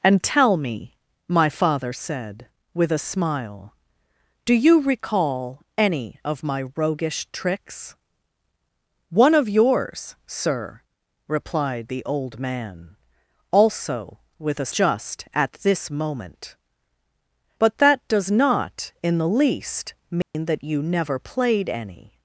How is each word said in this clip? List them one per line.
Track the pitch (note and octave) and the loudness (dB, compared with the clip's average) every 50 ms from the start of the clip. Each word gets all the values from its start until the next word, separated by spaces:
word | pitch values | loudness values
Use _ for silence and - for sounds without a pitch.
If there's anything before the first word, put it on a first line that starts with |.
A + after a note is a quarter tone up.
| - | 6
"And | F#3+ G3+ F#3 - | 6 4 4 2
tell | - - D4 C#4 A#3 G3 | 0 2 4 4 4 4
me," | D#3+ C#3+ B2 A2+ G#2 - - _ _ _ _ _ _ _ | 2 0 -4 -6 -8 -10 -14 _ _ _ _ _ _ _
my | - F3 E3+ D#3+ D3+ | 0 2 2 2 2
father | - - F#3+ D#3+ D3 C3+ C3 B2 B2 | 2 2 2 2 2 0 -2 -6 -8
said, | - - - D#3 C3 A#2 G#2+ G2+ A2 B2 _ _ _ _ _ _ | -8 -8 -8 -6 -6 -6 -10 -10 -14 -18 _ _ _ _ _ _
with | E3+ E3+ D3+ | 0 0 2
a | D#3+ D3+ - | 0 -2 -4
smile, | - - F#3+ F3 D#3+ D3+ C3+ A#2+ G#2 G#2 G2 F#2 G#2+ _ _ _ _ _ _ _ _ _ _ _ _ _ _ _ | -4 -4 -2 -2 -2 -2 -4 -6 -8 -12 -14 -18 -20 _ _ _ _ _ _ _ _ _ _ _ _ _ _ _
"do | - A#3+ | 2 2
you | A#3 A#3+ D#4+ E4+ D#4+ | 6 6 6 6 6
recall | C#4 C#4 C4 - - - A3 G3 E3 C#3+ C3 B2+ B2+ B2 B2+ - _ _ _ | 4 2 -2 -2 -2 -2 0 0 0 0 -2 -4 -6 -8 -10 -14 _ _ _
any | - G#3+ G3+ F3 C#3 A#2+ F#2+ - - _ | 0 2 2 2 -2 -4 -8 -12 -8 _
of | C#3+ D#3 - - | -6 -6 -4 -4
my | D3+ C3+ C3+ C3+ B2+ _ | -4 -4 -4 -6 -6 _
roguish | - D#3 D#3 D#3 D3+ E3 D#3+ - - - _ | -2 -2 -2 0 -2 -4 -4 -4 -6 -10 _
tricks?' | - - - G#3 F#3+ - _ - - - - - - _ _ _ _ _ _ _ _ _ _ _ _ _ _ _ _ _ _ _ _ _ _ _ | -12 -6 -4 -4 -4 -4 _ -18 -18 -18 -18 -18 -20 _ _ _ _ _ _ _ _ _ _ _ _ _ _ _ _ _ _ _ _ _ _ _
One | E3 F#3+ B3 D4+ D#4+ | 4 6 6 6 6
"Of | D#4 C4 | 4 2
yours, | G#3+ G3 G#3+ A3 G#3+ B3 - G2+ - - - - - - _ _ | 2 4 4 4 6 4 2 0 -4 -8 -14 -16 -16 -20 _ _
sir?" | - - - - E3 C#3 B2 A2 - G#2+ A2+ _ _ _ _ _ _ _ _ _ | -16 -12 -4 -2 -2 -2 -2 -6 -10 -12 -18 _ _ _ _ _ _ _ _ _
replied | - D3+ D3 _ - - D#3 C#3+ C#3 B2+ A#2 A2+ | -4 -4 -4 _ -2 -2 -2 -2 -2 -4 -6 -6
the | - C3 C3 - | -8 -8 -8 -4
old | - D3 C#3+ C3 B2+ A#2+ A2+ | -4 -4 -4 -4 -6 -8 -8
man, | C3 B2+ B2+ B2 A#2 G#2 F2+ E2+ E2+ E2 - _ _ _ _ _ _ _ _ _ _ _ | -6 -6 -4 -6 -6 -8 -12 -14 -18 -20 -20 _ _ _ _ _ _ _ _ _ _ _
also | - G3 G#3+ A3 - - - - C3+ A#2 G2 - - _ _ _ _ _ | 4 4 6 4 2 -4 -6 -6 -6 -6 -6 -10 -16 _ _ _ _ _
with | D#3 D3+ C#3+ - | -4 -4 -2 -2
a | C#3 - | -4 -6
just | - - G3 D#3+ A#2 A2 - - - - - - - | 0 0 2 2 2 -2 -6 -14 -16 -16 -16 -6 -2
at | D3 C#3+ C3 - | -2 -2 -2 -4
this | - - G3 G3 - - - | -2 0 0 0 0 -4 -8
moment. | D3 D3 D#3 D#3 D3 B2 F#2+ E2+ D2 _ - - - _ _ _ _ _ _ _ _ _ _ _ _ _ _ _ _ _ _ _ _ | -6 -6 -4 -6 -6 -8 -10 -12 -14 _ -20 -20 -20 _ _ _ _ _ _ _ _ _ _ _ _ _ _ _ _ _ _ _ _
But | _ A3 A3 _ | _ 2 2 _
that | - C#4+ C#4+ C#4+ B3+ _ | 4 4 4 4 2 _
does | _ A3+ G#3 F#3 F#3 | _ 0 0 2 2
not | G#3 A3 C#4 C#4 A#3 C#3+ F2 - _ - - - _ _ | 2 2 4 4 2 0 -2 -6 _ -14 -14 -14 _ _
in | - E3+ E3+ | -2 0 0
the | E3 D#3+ E3 | 0 0 0
least | G3+ B3+ D4+ C4+ E3+ G2 - - - - - - - _ _ _ | 2 2 2 2 2 -2 -6 -10 -10 -10 -12 -12 -16 _ _ _
mean | F3 E3+ F3 _ - D#3 D#3+ | -4 -4 -4 _ -4 -6 -2
that | D#3+ D#3+ - | -2 -4 -4
you | - D3+ D#3 C#3+ D3 | -2 -4 -2 -2 0
never | E3 F3 F3 D#3+ D3+ C#3 | 0 -2 -2 -2 -2 -4
played | B2+ _ - - C4 B3 A#3+ A3+ G#3 F#3+ | -6 _ -6 -4 -2 0 2 2 0 0
any. | - F#2 A#2 A2+ G2 F2 - G#2+ G#2+ _ _ | -4 -6 -6 -8 -10 -12 -16 -20 -20 _ _